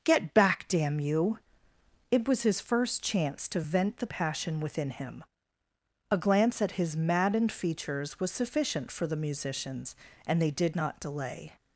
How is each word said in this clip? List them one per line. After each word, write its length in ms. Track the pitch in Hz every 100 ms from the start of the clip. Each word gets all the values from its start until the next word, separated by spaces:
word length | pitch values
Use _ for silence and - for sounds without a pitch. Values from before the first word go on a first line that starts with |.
"Get 300 | - 320 -
back, 320 | - 196 - -
damn 320 | 175 147 147
you!" 400 | 143 156 180 220 _ _ _ _ _ _ _
It 180 | 247 226
was 160 | 254
his 160 | 226 190
first 440 | - 240 247 -
chance 440 | - 196 147 - -
to 120 | 175
vent 380 | 160 180 196 -
the 80 |
passion 560 | - - 160 147 - 156
within 300 | 151 - 139
him. 320 | - 131 117 - _ _ _ _ _ _ _ _
A 60 | 185
glance 440 | 202 196 226 -
at 100 | 311
his 240 | - 170 151
maddened 560 | 160 175 196 220 226
features 680 | - 175 160 - 139 143 -
was 120 | 185
sufficient 600 | - 160 302 302 151 123
for 160 | - 165
the 100 | 156
musicians, 800 | 151 143 139 131 135 131 - - - -
and 160 | - 165
they 80 | 160
did 260 | 147 170
not 280 | 170 156 -
delay. 560 | 151 147 131 - - - _